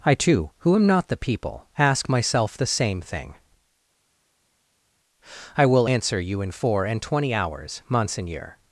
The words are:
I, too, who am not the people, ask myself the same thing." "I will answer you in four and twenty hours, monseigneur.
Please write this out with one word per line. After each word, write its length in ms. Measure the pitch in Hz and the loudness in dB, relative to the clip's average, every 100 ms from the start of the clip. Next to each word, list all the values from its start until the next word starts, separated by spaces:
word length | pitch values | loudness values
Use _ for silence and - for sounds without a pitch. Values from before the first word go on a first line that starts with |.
I, 120 | 147 | 2
too, 360 | 139 - 123 76 _ | 2 4 2 0 _
who 160 | 170 | 2
am 120 | 202 202 | 4 4
not 220 | 185 - | 4 0
the 80 | - | -6
people, 500 | - 107 - - _ - | -4 -4 -6 -12 _ 2
ask 320 | 143 131 - | 2 2 0
myself 480 | 127 - 127 107 | 0 2 0 0
the 100 | - | -2
same 360 | 123 - 120 92 | -4 0 -2 -2
thing." 340 | - 80 - - _ _ _ _ _ _ _ _ _ _ _ _ _ _ _ _ _ _ - - - - | -8 -10 -10 -18 _ _ _ _ _ _ _ _ _ _ _ _ _ _ _ _ _ _ -20 -20 -8 2
"I 100 | 135 | 4
will 220 | 127 120 | 6 4
answer 340 | 127 - 101 | 2 0 -2
you 220 | 90 98 | -2 -4
in 100 | 98 | -6
four 320 | - 127 101 | -2 0 0
and 160 | 98 113 | 0 -4
twenty 340 | - 147 143 | -2 -2 0
hours, 480 | 110 87 73 - - _ | -2 -2 -6 -12 -16 _
monseigneur. 720 | 123 104 - 90 76 - - _ | -2 -2 -4 -8 -8 -12 -20 _